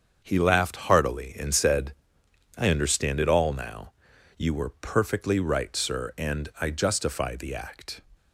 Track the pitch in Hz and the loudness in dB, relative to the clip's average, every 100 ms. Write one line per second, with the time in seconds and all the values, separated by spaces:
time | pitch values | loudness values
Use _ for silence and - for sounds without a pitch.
0 | _ _ - 95 87 90 90 - - 90 | _ _ 0 4 6 4 2 -4 4 6
1 | 67 64 67 62 73 71 80 71 67 - | 6 -4 -10 -8 -2 2 2 2 -2 -14
2 | _ _ _ _ _ - 113 76 71 - | _ _ _ _ _ -2 0 2 0 0
3 | 76 69 76 82 78 69 58 55 50 _ | -2 0 4 4 2 -4 -8 -12 -16 _
4 | _ _ _ _ 80 71 64 _ - 113 | _ _ _ _ -2 -2 -6 _ 0 0
5 | 107 107 98 101 82 71 62 - - 65 | 2 -2 0 0 2 -2 -2 -6 -4 -4
6 | 58 - 78 76 73 - 80 78 98 - | -6 -6 -4 -4 -6 -6 -6 -2 -2 0
7 | 76 - 64 62 73 62 - - - - | -4 -4 -6 -6 -8 -8 -10 -14 -16 -16
8 | _ - _ | _ -20 _